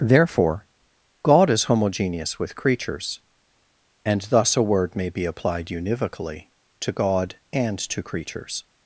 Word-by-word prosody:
Therefore 130 - +4 0.6
God 160 +6 +7
is 110 - +4
homogeneous 95 -8 0
with - - -5
creatures; 130 -3 -2 0.8
and 105 -1 +1
thus 115 +2 +5
a 120 - +5
word 95 -5 +1
may 90 -2 -3
be 90 +1 -4
applied 85 0 -4
univocally 90 +7 -5 0.3
to - - -2
God 95 -2 -1 0.2
and 115 -7 -1
to - - -3
creatures. - - -7
100 Hz, 130 wpm, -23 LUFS, 90-120 Hz, 0.8 s, God